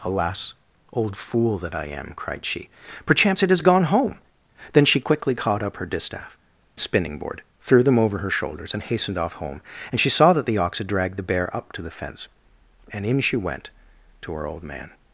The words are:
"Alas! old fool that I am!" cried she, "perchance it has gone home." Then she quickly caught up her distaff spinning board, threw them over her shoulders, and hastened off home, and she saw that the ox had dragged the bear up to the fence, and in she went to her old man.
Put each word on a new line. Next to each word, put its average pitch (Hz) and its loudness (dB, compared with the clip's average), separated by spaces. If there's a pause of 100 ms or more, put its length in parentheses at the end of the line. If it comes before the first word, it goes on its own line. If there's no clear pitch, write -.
"Alas! 90 -2 (380)
old 110 -2
fool 113 0
that 82 -6
I 78 -4
am!" 69 -10
cried - -8
she, - -6 (360)
"perchance 190 2
it 185 2
has 180 4
gone 180 6
home." 202 0 (560)
Then 147 8
she 139 4
quickly 139 0
caught 104 0
up 101 -6
her 95 -6
distaff - -6 (400)
spinning 76 0
board, - -10 (180)
threw 123 8
them 127 6
over 101 2
her 95 -4
shoulders, 78 -6
and 107 -6
hastened 107 -2
off 82 -4
home, 71 -10 (300)
and 123 -2
she 139 2
saw 160 6
that 147 0
the 110 0
ox 90 0
had 101 -4
dragged 92 0
the 98 -8
bear 90 -2
up - -8
to - -10
the 82 -8
fence, - -10 (640)
and 101 -6
in 131 2
she - 0
went 87 -4 (540)
to - -10
her 78 -6
old 80 -10
man. 69 -14 (220)